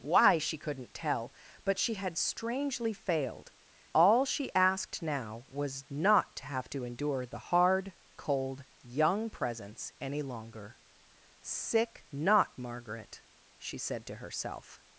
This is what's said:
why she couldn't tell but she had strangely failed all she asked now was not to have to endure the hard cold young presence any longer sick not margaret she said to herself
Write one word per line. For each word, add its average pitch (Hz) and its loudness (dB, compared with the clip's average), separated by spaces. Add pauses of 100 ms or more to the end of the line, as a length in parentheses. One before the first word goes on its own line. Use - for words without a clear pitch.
why 180 6
she - -4
couldn't 131 -6
tell 131 -2 (320)
but 196 2
she - 0
had 190 -4
strangely 240 -2
failed 151 -2 (440)
all 214 8
she - -6
asked 185 2
now 127 -4
was 139 -4
not 170 2
to - -12
have 135 -4
to 135 -4
endure 127 -2
the 117 -10
hard 185 4 (240)
cold 135 -2 (180)
young 165 0
presence 113 -6
any 143 -4
longer 113 -10 (600)
sick - -2
not 175 2
margaret 120 -10 (380)
she - -10
said 117 -6
to 110 -8
herself 87 -8 (200)